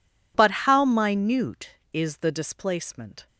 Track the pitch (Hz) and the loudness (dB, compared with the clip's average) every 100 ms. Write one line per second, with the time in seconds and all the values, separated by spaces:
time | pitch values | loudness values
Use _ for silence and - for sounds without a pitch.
0 | _ _ _ - 214 202 - 269 277 226 | _ _ _ 4 4 4 2 4 4 2
1 | 208 202 202 262 156 - - _ _ 156 | 0 0 0 0 -2 -6 -18 _ _ -4
2 | 160 143 165 151 156 - 196 175 - - | -4 -2 -4 -2 -8 -6 -4 -4 -8 -14
3 | 110 - - | -16 -16 -20